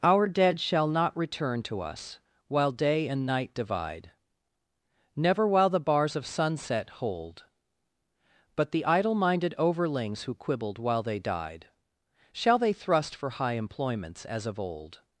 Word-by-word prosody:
Our 195 +5 +7
dead 185 -2 +4
shall 155 -2 +2
not 165 +2 +2
return 150 -7 -2
to - - -6
us - - -10 0.3
while 145 0 +2
Day 150 +3 +1
and 135 -1 -2
Night 130 -1 -1
divide 100 -9 -5 1.0
Never 185 +8 +3
while 190 -1 +6
the 185 0 +2
bars 150 -1 +2
of 150 -4 -4
sunset 150 - -2
hold. 85 -3 -7 1.1
But 150 -1 0
the 165 -2 0
idle 190 +8 +4
minded 180 -4 +2
overlings 145 -10 0
who 125 - -5
quibbled 115 -7 -5
while 115 -1 0
they 105 -2 -3
died, 80 -3 -6 0.7
Shall 235 +1 +5
they 230 -4 +2
thrust 165 -6 0
for 140 -1 -6
high 125 0 -2
employments 110 - -5
as 110 0 -6
of 110 - -6
old? 80 -6 -9
145 Hz, 150 wpm, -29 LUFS, 115-170 Hz, 1.1 s, Our